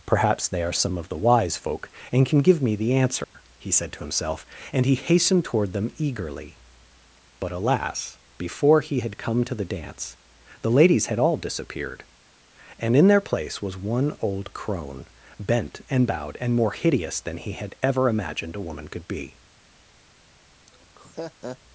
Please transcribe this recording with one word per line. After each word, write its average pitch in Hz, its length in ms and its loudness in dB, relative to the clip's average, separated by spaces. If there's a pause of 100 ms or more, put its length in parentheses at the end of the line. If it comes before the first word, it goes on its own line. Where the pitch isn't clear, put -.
Perhaps 110 400 2
they 87 160 -2
are 85 100 -2
some - 240 -2
of 80 120 -8
the 82 80 -8
wise 104 400 4
folk - 340 -6 (200)
and 131 140 6
can 143 140 4
give 160 200 6
me 117 160 2
the 110 160 0
answer," - 520 0 (160)
he 101 100 -8
said 82 220 0
to - 80 -14
himself, 78 480 -4 (260)
and 131 140 2
he 135 80 4
hastened 170 500 2
toward 104 300 0
them 101 240 -2
eagerly. 78 600 -6 (800)
But, 82 140 -4
alas, 92 680 -2 (200)
before 143 420 4
he 139 200 -2
had 107 180 -6
come 120 260 0
to 123 100 -4
the 104 120 -4
dance, 80 500 -8 (460)
the 113 80 0
ladies 139 380 6
had 107 120 -2
all 160 160 2
disappeared, 69 680 -8 (760)
and 117 180 2
in 175 120 8
their 202 120 6
place 92 420 -4
was 95 140 -4
one 120 460 -2
old 98 320 -4
crone, 73 520 -6 (320)
bent 107 520 -2
and 127 180 4
bowed 76 320 -6
and 120 140 0
more 117 180 2
hideous 101 480 0
than 82 160 -6
he 98 160 -8
had 98 300 -10
ever 131 260 2
imagined 95 480 -2
a 101 40 -6
woman 76 280 -8
could 85 180 -10
be. 71 300 -8 (2500)